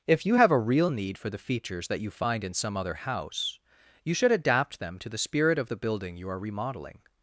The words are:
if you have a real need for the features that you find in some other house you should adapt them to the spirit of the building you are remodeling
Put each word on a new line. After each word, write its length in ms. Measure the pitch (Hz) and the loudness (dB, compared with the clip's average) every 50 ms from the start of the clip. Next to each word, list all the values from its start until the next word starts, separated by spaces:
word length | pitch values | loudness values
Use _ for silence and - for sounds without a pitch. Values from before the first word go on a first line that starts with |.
| _ | _
if 180 | - 160 151 - | 4 4 4 4
you 100 | 185 233 | 2 6
have 160 | 240 247 196 | 8 8 8
a 80 | 156 123 | 6 4
real 320 | 110 113 127 147 170 175 | 4 4 4 4 4 2
need 280 | 143 107 98 95 95 - | 2 0 -2 -4 -4 -4
for 100 | - 110 | -6 -6
the 100 | 98 101 | -6 -6
features 500 | - - 127 113 - - 95 87 85 - | -4 -2 -2 -2 -2 -6 -8 -8 -4 -4
that 120 | 104 87 | -4 -4
you 100 | 107 104 | -4 -6
find 320 | - - 127 117 117 113 | -4 -2 -2 -2 -2 -2
in 120 | 98 92 90 | -4 -4 -4
some 200 | - - 107 101 | -4 -4 -2 -4
other 200 | 95 92 90 80 | -2 -4 -4 -6
house 680 | - - 131 123 95 76 - - - - - - _ _ _ _ _ _ _ _ _ | -6 -6 -6 -6 -6 -6 -8 -8 -6 -6 -8 -8 _ _ _ _ _ _ _ _ _
you 120 | _ 156 175 | _ -4 0
should 180 | - 254 240 | 2 4 4
adapt 480 | 233 185 147 143 120 127 143 _ - - | 4 4 4 2 4 4 2 _ -6 -10
them 180 | 98 85 90 92 | -10 -10 -10 -10
to 100 | - 117 | -10 -10
the 80 | 107 110 | -6 -6
spirit 400 | - - - 147 156 160 165 147 | -6 -2 0 2 2 4 2 2
of 100 | 123 | -2
the 100 | - 117 | -4 -6
building 400 | 104 - 113 110 101 95 90 87 | -4 -2 -2 -2 -2 -4 -8 -10
you 120 | 87 90 95 | -8 -8 -6
are 100 | 95 92 | -6 -6
remodeling 640 | 101 107 101 101 113 131 127 90 69 73 - - _ _ _ _ | -6 -6 -6 -4 -6 -6 -6 -8 -12 -12 -14 -18 _ _ _ _